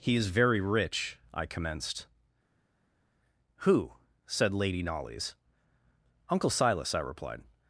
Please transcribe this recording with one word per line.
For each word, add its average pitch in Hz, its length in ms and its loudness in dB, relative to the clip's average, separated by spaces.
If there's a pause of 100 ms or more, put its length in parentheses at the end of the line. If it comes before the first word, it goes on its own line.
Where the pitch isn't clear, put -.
'He 123 140 2
is 113 120 2
very 113 320 4
rich,' 98 600 -2 (120)
I 80 140 -4
commenced. 78 600 -6 (1500)
'Who?' 180 360 2 (320)
said 107 260 0
Lady 98 300 0
Knollys. 69 540 -6 (960)
'Uncle 185 180 0
Silas,' 107 460 0
I 82 60 0
replied. 64 420 -10 (280)